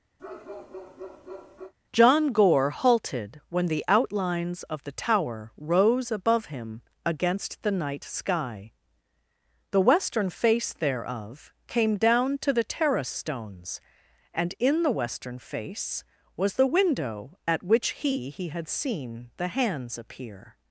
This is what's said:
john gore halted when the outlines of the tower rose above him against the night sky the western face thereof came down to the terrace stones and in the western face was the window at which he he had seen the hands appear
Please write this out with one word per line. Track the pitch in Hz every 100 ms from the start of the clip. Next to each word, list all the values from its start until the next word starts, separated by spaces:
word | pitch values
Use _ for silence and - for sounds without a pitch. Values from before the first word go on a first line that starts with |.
| _ _ - - - - - 123 120 - 123 - - 190 - - 370 _ _
john | - 233 302 302
gore | 220 196 143 139
halted | - 254 233 - 127 104 135 _
when | 175 175
the | 156 -
outlines | 208 262 208 180 175 175 175
of | - 151
the | -
tower | - - 214 143 113 110 -
rose | 151 175 208 247 247
above | 208 226 226 -
him | 143 113 110 _ _
against | 170 160 175 190 - -
the | 208
night | 196 147 143
sky | - - - 175 127 107 107 _ _ _ _ _ _ _ _ _ _
the | 196
western | 185 330 - 233 190
face | - 226 226 -
thereof | - 147 127 107 120 104 139 - _ -
came | 240 220
down | 208 220 240 262 277
to | -
the | 240
terrace | 214 - 311 202 127
stones | - - 131 107 92 87 - _ _ _ _ _
and | - 175 -
in | 254 311
the | 339
western | 165 120 - 127 123
face | - 131 110 202 - - _ _ _
was | - 196
the | - 262
window | 330 381 208 127 104 117 165 -
at | 165
which | 175 233 -
he | - 285 269 127
he | 147 175
had | 165 165
seen | - - 180 123 117 120 -
the | 180
hands | 226 240 151 120 -
appear | 113 - 120 98 - _ _